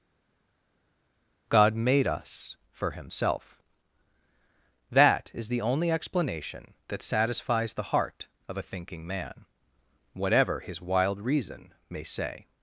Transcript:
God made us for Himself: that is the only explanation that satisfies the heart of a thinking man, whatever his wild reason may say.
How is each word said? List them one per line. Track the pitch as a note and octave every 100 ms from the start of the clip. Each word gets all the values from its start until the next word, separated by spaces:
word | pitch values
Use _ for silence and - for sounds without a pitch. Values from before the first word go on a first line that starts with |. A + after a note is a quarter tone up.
| _ _ _ _ _ _ _ _ _ _ _ _ _ _ _
God | A2 G#2+
made | A2 A#2+ C#3 G2+
us | D2+ - - - - _
for | - F#2
Himself: | E2 C#2+ - G#2+ A1+ - _ _ _ _ _ _ _ _ _ _ _ _ _ _
that | B2 C#3+ E2+ -
is | - A2
the | A#2+
only | G#2+ C#3 E3+
explanation | D#3+ - F3+ D3 D#2+ - - - _ -
that | G2+
satisfies | - A2+ A2+ A#2 - A#2 A2+
the | - G#2
heart | C#3 - _ - _ -
of | F#2+
a |
thinking | - F#2 F2 E2 E2
man, | F#2+ D#2 - - _ _ _ _ _ _
whatever | - F#2+ A#2 A#2 D2
his | - E2+
wild | F2 F#2 F#2+ G2
reason | A2 D3 A2+ - - _ _
may | E2
say. | D2 - D2 G1+ - _